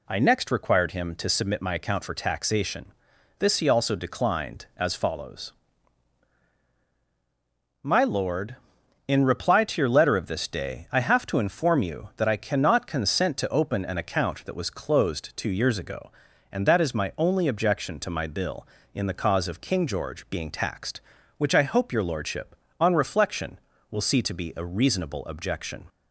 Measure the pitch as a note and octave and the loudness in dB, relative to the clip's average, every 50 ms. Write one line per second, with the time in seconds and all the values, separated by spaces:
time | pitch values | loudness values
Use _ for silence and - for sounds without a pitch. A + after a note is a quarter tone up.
0 | _ - G#2 G2+ B2 G#3 B3+ - - - C3 G#2 - - G#2+ F#2 F2+ E2+ - F#2 | _ -2 0 4 4 4 4 4 2 -2 -2 -2 2 4 4 4 4 2 -2 -4
1 | F2 E2+ E2+ - - F#2 - - G#2 F#2+ G2 - F#2+ F#2 F2 E2 - - G2+ F#2 | -4 -4 -6 -4 -4 -2 -2 0 0 -2 -2 -2 -2 -4 -4 -4 -2 -2 -2 -2
2 | - - E2 - - G2 E2 D#2+ - - A2 G#2+ F#2 - - - - - _ _ | -2 -6 -10 -4 -2 -2 -2 -2 -2 -2 0 0 0 -2 -6 -10 -12 -14 _ _
3 | _ _ _ _ _ _ _ _ F#3+ G3+ - - E3 C#3+ B2 A#2 - - A2 F2 | _ _ _ _ _ _ _ _ 0 0 0 2 2 4 4 2 2 0 -4 -4
4 | - - - - B2+ A2+ F2 D#2+ D2 A#1+ A1+ - - _ _ - F2+ F2+ - - | -4 -10 -4 -2 -2 0 0 -2 -4 -6 -10 -14 -18 _ _ -4 -2 -2 -2 -2
5 | - F#2 E2 D2 C#2+ B1 G1+ - - - _ _ _ _ _ _ _ _ _ _ | -2 -2 -2 -4 -10 -12 -14 -14 -16 -16 _ _ _ _ _ _ _ _ _ _
6 | _ _ _ _ _ _ _ _ _ _ _ _ _ _ _ _ _ _ _ _ | _ _ _ _ _ _ _ _ _ _ _ _ _ _ _ _ _ _ _ _
7 | _ _ _ _ _ _ _ _ _ _ _ _ _ _ _ _ - C#3 E3+ A3+ | _ _ _ _ _ _ _ _ _ _ _ _ _ _ _ _ -4 2 2 4
8 | C#4 - A2+ G2+ F#2+ F2+ F2 F#2 G2+ A2+ B2+ - _ _ _ _ _ _ _ _ | 4 4 2 0 0 0 -2 -4 -6 -8 -10 -18 _ _ _ _ _ _ _ _
9 | _ - C#3 C#3 C#3 C3 B2 - - - F3+ G#3+ A3 - - - C#3+ A#2+ A#2+ C#3+ | _ 2 4 4 6 4 2 2 4 4 4 4 4 0 0 0 0 4 6 6
10 | E3 D3+ A2+ F#2+ E2 - D#2+ D#2 - - - D#2+ C#2 C2+ B1+ C2 F2 - - C3 | 6 6 4 2 2 -2 -6 -6 -6 -6 -4 -4 -4 -4 -6 -10 -10 -2 -2 -2
11 | A#2+ C3 A#3 B3 - - - C#3 G#2 G2 - - D#3 E3+ E3+ D3 G2+ E2+ D2 A#1 | 2 2 2 2 2 0 0 0 0 0 -4 0 2 2 4 4 2 0 -4 -8
12 | - - _ - A2 A2 A2 G#2 - - C#3+ C#3 C#3 D#3+ A3+ A#3+ - - - C#3 | -12 -16 _ 0 2 2 2 0 -2 -2 0 2 4 4 4 2 0 -2 -4 -2
13 | G#2 - - - F#3 F#3 D#3 - - - - C#3 D#3+ - - G2+ F#2 D2 F2+ F2 | 0 0 2 2 0 0 0 -2 -4 0 2 0 0 2 0 -2 -2 -2 -4 -4
14 | E2+ - - D#3 C3 F#2 D2+ - - - - - E2+ - - - - - D3+ C#3 | -4 -2 -2 0 0 0 -2 -6 -10 -10 -8 -6 -8 -8 -8 -10 -2 2 4 4
15 | G#2+ F2 D#2 - - - _ - - G2+ F#2+ F#2+ A#2+ C3 A2 G2+ D2+ - - - | 4 4 0 -4 -10 -12 _ -6 -4 -2 0 2 2 2 2 0 -4 -8 -10 -10
16 | - - _ - _ _ _ _ _ _ - G2 G2 D3 E3 F3+ E3 C3+ - G#2+ | -12 -18 _ -20 _ _ _ _ _ _ -6 0 4 4 4 4 2 0 0 0
17 | G2 F#2 - - D#3+ F3+ F#3+ F#3+ F3+ D3 A2+ G2 A2 G#2 G2+ - - - - D2 | -2 -2 0 0 0 2 2 2 0 0 0 2 2 2 2 2 -2 -10 -8 -8
18 | - F#2+ E2+ D#2+ D#2+ D#2 D2+ F#2+ F#2 D#2 A#1 - - _ - _ _ _ _ - | -6 -4 -4 -4 -4 -4 -4 -4 -4 -4 -6 -8 -14 _ -20 _ _ _ _ -4
19 | G2+ F#2+ F#2 - - G#2+ G2 F#2+ F2 F#2 E2 - - - F#3 F#3 F3 B2 G#2+ F2 | -2 -2 -2 0 2 2 2 2 0 -2 -8 -8 -4 -2 0 0 0 0 -2 -4
20 | D2 C2 C2+ - - _ F#2+ F2+ E2 D#2 - - - E2 - - - - - - | -4 -6 -8 -12 -8 _ -6 -4 -4 -6 -4 -4 -4 -4 -4 -8 -12 -12 -12 -14
21 | _ _ - _ _ _ _ _ D3 C#3+ - D#3+ C#3 C3 - A#3+ B3 - - A2+ | _ _ -20 _ _ _ _ _ -2 4 4 4 4 4 2 0 0 2 -2 -2
22 | F#2+ F2 E2 D#2 - - - C#2+ - - - _ _ _ _ _ D#3+ F#3 F3+ D#3+ | 0 0 -2 -4 -6 -6 -6 -8 -10 -10 -18 _ _ _ _ _ 2 4 4 4
23 | C3+ - - G#3 G#3 - - - D#2+ C2+ - - _ _ _ _ _ _ - G#2+ | 0 2 2 2 2 2 0 -8 -8 -8 -10 -16 _ _ _ _ _ _ -6 -4
24 | - - - B2+ - - F#2 E2+ F2+ E2 - - F2 F2 F2 G2+ B2+ C3+ G2+ G2 | -2 2 2 2 2 0 -4 -4 -6 -6 -6 -8 -8 -4 0 2 2 2 2 0
25 | E2 C#2+ C#2+ C#2+ - - D#2 D2 - F#2 E2 - - - - G1+ G1+ - _ _ | -4 -4 -6 -8 -8 -8 -10 -6 -4 -4 -4 -4 -6 -12 -12 -12 -14 -20 _ _
26 | _ _ | _ _